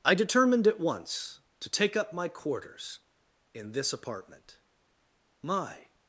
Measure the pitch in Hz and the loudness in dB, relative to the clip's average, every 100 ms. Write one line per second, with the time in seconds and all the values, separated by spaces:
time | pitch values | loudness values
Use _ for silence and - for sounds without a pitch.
0 | 135 185 214 247 254 240 208 - 160 104 | 4 4 4 4 6 6 4 4 -2 -2
1 | - - - - _ _ - - 202 214 | -6 -8 -8 -14 _ _ -6 0 2 0
2 | - 175 175 - 151 117 - - - - | -4 -4 -6 -4 -4 -4 -6 -16 -16 -16
3 | _ _ _ _ _ 117 107 123 135 123 | _ _ _ _ _ -14 -6 -4 -4 -4
4 | - 101 - 71 - - _ _ _ _ | -8 -10 -12 -20 -20 -20 _ _ _ _
5 | _ _ _ _ 151 190 151 - - _ | _ _ _ _ -4 -2 -2 -12 -20 _